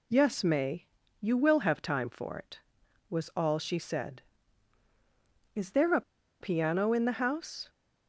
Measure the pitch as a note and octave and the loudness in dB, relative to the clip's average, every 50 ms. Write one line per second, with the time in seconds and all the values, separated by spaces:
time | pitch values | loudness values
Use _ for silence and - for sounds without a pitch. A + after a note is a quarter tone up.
0 | _ _ A3+ C4 D4 C4+ - - - E3+ D#3+ C#3+ C3+ C3+ D#3 F3 _ _ _ _ | _ _ 4 4 4 4 2 0 2 2 2 2 0 -2 -4 -6 _ _ _ _
1 | _ _ _ _ - G#3 B3 B3 C#4 D#4 D#4 D4+ F#3+ E3+ D3+ - - - D3 C3+ | _ _ _ _ -2 0 2 4 4 4 4 4 4 2 0 0 -2 -4 -2 -2
2 | A#2+ A#2 - - - - - - - _ - - _ _ _ _ _ _ _ _ | -2 -4 -8 -10 -10 -8 -8 -12 -12 _ -20 -20 _ _ _ _ _ _ _ _
3 | _ _ F#3 E3 D#3 - _ F3 E3 D#3 D3+ D#3 - - F3 E3+ - - E3 C#3+ | _ _ -6 -6 -6 -4 _ -2 0 0 0 -2 -2 -4 -6 -6 -4 -4 -6 -6
4 | A#2 B2+ C3 - _ _ _ _ _ _ _ _ _ _ _ _ _ _ _ _ | -6 -8 -12 -18 _ _ _ _ _ _ _ _ _ _ _ _ _ _ _ _
5 | _ _ _ _ _ _ _ _ _ _ _ G#3+ F#3+ - _ C4+ D#4 E4+ F4+ B3 | _ _ _ _ _ _ _ _ _ _ _ -8 -8 0 _ 2 2 4 2 0
6 | - _ _ _ _ _ _ _ - - F3 D#3+ D#3+ D#3 E3 F#3 G3+ A3 A#3 A#3 | -2 _ _ _ _ _ _ _ -4 -2 0 0 0 0 0 0 0 0 0 0
7 | A#3 B3 A#3 - B3 B3 C#4+ E4 - - - - - - _ _ _ _ _ _ | 0 -2 -2 -2 -2 -2 -2 -4 -8 -12 -14 -14 -16 -16 _ _ _ _ _ _
8 | _ | _